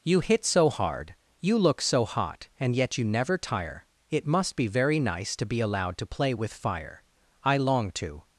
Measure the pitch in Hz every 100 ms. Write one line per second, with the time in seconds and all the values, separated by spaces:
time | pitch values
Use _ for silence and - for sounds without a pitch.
0 | 160 180 - 226 - 180 156 - 90 65
1 | 76 - _ _ 175 233 175 - - 131
2 | 113 - 90 - - _ 127 123 127 -
3 | 110 110 131 185 - 104 82 - _ _
4 | _ 151 147 170 185 - 113 117 135 156
5 | 123 85 98 - 110 117 107 101 92 90
6 | - - 139 113 110 - 113 85 76 -
7 | _ _ _ _ 135 139 135 131 101 -
8 | 85 76 -